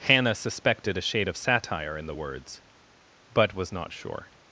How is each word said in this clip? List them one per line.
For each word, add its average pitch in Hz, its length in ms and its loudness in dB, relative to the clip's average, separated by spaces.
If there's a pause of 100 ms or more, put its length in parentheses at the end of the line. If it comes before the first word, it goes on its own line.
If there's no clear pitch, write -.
Hannah 127 280 6
suspected - 640 0
a 90 40 -2
shade 104 260 0
of 90 100 -4
satire 80 580 -2
in 78 120 -8
the 76 80 -6
words, 71 480 -10 (720)
but 107 220 4
was 92 160 -4
not 87 200 -8
sure. - 360 -10 (240)